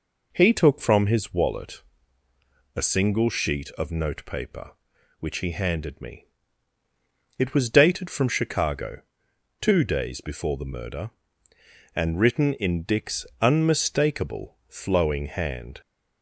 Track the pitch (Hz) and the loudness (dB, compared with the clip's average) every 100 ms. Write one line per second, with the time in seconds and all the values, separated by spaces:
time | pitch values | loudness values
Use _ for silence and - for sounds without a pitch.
0 | _ _ _ - 196 226 156 - - 107 | _ _ _ 4 4 6 4 4 2 4
1 | 101 95 - 87 73 53 50 - _ _ | 4 0 0 0 0 -2 -10 -18 _ _
2 | _ _ _ _ _ _ _ - - 92 | _ _ _ _ _ _ _ -6 -2 0
3 | 101 104 117 - - 73 71 - 78 82 | 2 2 0 0 -2 -2 -6 -8 -4 -2
4 | 78 71 - 67 64 - - _ _ _ | -2 -4 -8 -8 -8 -12 -16 _ _ _
5 | _ _ 78 - 90 82 95 82 76 69 | _ _ -8 -4 -6 -2 -2 -2 -6 -10
6 | 60 - _ _ _ _ _ _ _ _ | -14 -14 _ _ _ _ _ _ _ _
7 | _ _ _ - 131 143 117 143 160 180 | _ _ _ -4 0 0 4 6 6 4
8 | 180 - 131 - - - 78 69 53 53 | -8 -2 -2 0 -2 0 0 -2 -8 -10
9 | _ _ _ _ _ _ - 196 104 73 | _ _ _ _ _ _ 2 4 4 0
10 | 62 64 - 71 80 67 67 64 58 65 | -2 -8 -10 -6 -4 -4 -6 -8 -8 -8
11 | 104 _ _ _ _ _ _ - _ - | -10 _ _ _ _ _ _ -20 _ -2
12 | 82 82 117 - 143 135 95 85 82 107 | -2 4 2 4 -2 0 -2 -2 0 -2
13 | - - - _ 117 156 160 156 - - | -2 -12 -12 _ 2 4 2 0 0 0
14 | 151 - 73 53 53 _ _ - - 92 | 0 -2 -8 -8 -12 _ _ -12 0 2
15 | 80 71 73 - 78 62 60 - _ _ | 2 0 -4 -4 -6 -6 -12 -16 _ _
16 | _ _ | _ _